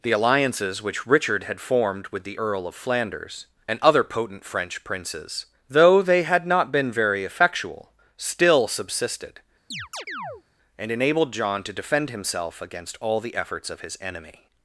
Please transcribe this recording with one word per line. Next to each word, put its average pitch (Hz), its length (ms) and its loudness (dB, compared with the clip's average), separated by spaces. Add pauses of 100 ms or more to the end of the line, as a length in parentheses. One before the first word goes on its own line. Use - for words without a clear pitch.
The 117 80 2
alliances 113 680 2
which 101 240 -4
Richard 117 380 2
had - 180 -8
formed 101 460 0
with 98 160 -8
the 95 160 -10
earl 98 300 -4
of 85 80 -8
Flanders, 120 720 -4 (200)
and 110 160 -4
other 147 220 6
potent 110 400 -8
French 90 400 -6
princes, - 640 -10 (220)
though 170 320 8
they 180 220 2
had 170 240 2
not 175 240 2
been 135 200 0
very 104 340 0
effectual, - 640 0 (260)
still 156 500 4
subsisted, - 760 -6 (1400)
and 110 140 -8
enabled 139 420 2
John 101 300 -2
to 101 100 -12
defend 139 380 -2
himself 92 500 -6
against 87 400 -12
all 110 180 0
the 113 160 -6
efforts 87 360 -6
of 80 100 -10
his 85 200 -12
enemy. 85 500 -12 (140)